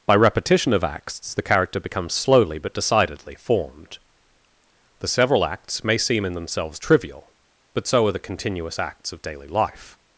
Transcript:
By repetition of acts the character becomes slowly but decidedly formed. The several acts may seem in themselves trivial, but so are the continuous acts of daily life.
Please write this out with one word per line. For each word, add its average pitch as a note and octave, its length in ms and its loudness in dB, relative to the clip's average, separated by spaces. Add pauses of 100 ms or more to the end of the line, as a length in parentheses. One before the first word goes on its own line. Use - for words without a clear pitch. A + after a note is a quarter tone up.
By G#2 80 6
repetition A2+ 580 4
of F2+ 100 2
acts - 520 -10
the - 80 -4
character F#2+ 360 2
becomes F2+ 340 -6
slowly G#2+ 440 4
but E2+ 160 -8
decidedly F2 640 -2
formed. D#2+ 640 -4 (1000)
The - 80 -8
several B2 380 2
acts - 380 -8
may A2 140 0
seem A2 280 -2
in F2+ 80 -4
themselves E2 460 -8
trivial, F2+ 560 0 (400)
but - 140 -6
so A#2 200 2
are G2 60 0
the F#2 60 -6
continuous F2+ 600 -6
acts - 340 -8
of E2 100 -16
daily D2 240 -12
life. - 520 -4 (200)